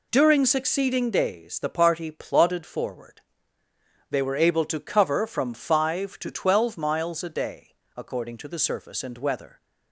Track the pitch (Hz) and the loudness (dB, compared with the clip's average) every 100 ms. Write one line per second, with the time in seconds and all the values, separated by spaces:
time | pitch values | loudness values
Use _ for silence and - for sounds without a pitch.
0 | _ 254 311 294 269 269 262 - 269 247 | _ 4 6 4 2 0 -2 -2 0 0
1 | 240 190 123 87 82 - 143 - 170 165 | 0 0 0 -4 -14 -8 -6 2 2 2
2 | 160 151 - 143 175 175 156 160 113 92 | -6 -10 0 4 4 2 -6 -4 -4 -6
3 | - - _ _ _ _ _ _ _ _ | -20 -20 _ _ _ _ _ _ _ _
4 | _ 139 135 139 165 160 156 156 - 214 | _ -2 0 2 2 4 0 -4 0 2
5 | 160 147 214 - 123 117 - 156 156 175 | 2 2 -2 -2 -4 -6 0 2 2 -2
6 | 196 - - - 185 202 240 180 151 156 | -6 -8 -10 -2 2 2 0 -2 -2 0
7 | 170 165 170 156 120 80 _ _ _ - | -2 -6 -6 -4 -4 -6 _ _ _ -14
8 | 120 127 117 117 147 160 - 117 - 98 | -6 -6 -6 -10 -10 -4 -4 -4 -6 -10
9 | 131 120 139 123 78 _ _ _ _ | -10 -4 -4 -4 -8 _ _ _ _